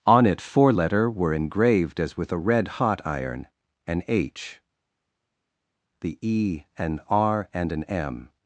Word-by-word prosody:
On 120 +1 +9
it 90 -6 +2
four 140 -2 +5
letter 100 +4 +2
were 90 -7 -1
engraved 85 - +2
as - - -3
with - - -5
a 90 - -1
red 115 +6 +2
hot - - +1
iron: 65 -5 -5 0.4
an 85 +1 -3
H, - - -3 1.4
the - - -7
E, 105 -9 -2
an 80 -2 -4
R 105 0 +2
and 85 -2 -3
an 80 -1 -4
M. 70 -11 -6
90 Hz, 150 wpm, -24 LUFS, 80-110 Hz, 1.4 s, On